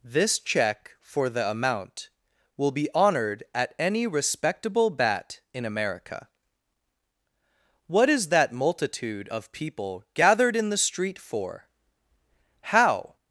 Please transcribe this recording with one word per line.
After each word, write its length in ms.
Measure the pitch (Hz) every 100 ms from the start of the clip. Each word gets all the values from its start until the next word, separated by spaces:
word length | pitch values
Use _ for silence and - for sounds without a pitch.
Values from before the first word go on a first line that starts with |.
This 360 | 123 135 214 -
check 520 | - 165 110 107 - _
for 300 | _ 143 131
the 200 | 117 104
amount 600 | 107 127 110 92 - - _ _ _ _ -
will 140 | 143
be 180 | 135 151
honored 500 | 156 202 151 107 104 -
at 200 | 123 123 -
any 280 | 170 214 233
respectable 800 | 151 135 - 156 - 226 214 226
bat 520 | 139 117 98 - - _
in 120 | 127
America. 600 | 113 107 104 87 - - - _ _ _ _ _ _ _ _ _ _ _ _ _ _ _ -
What 220 | 180 269
is 200 | 285 165
that 240 | 165 135
multitude 760 | 120 139 170 143 - 117 101 101
of 240 | 110 -
people 520 | - 151 - 98 92 _
gathered 400 | - 175 220 247
in 140 | 226 214
the 80 | 202
street 420 | - - 185 185
for? 480 | - 110 92 - _ _ _ _ _ _ _ _ _ _
How? 560 | - 214 233 101 - _ _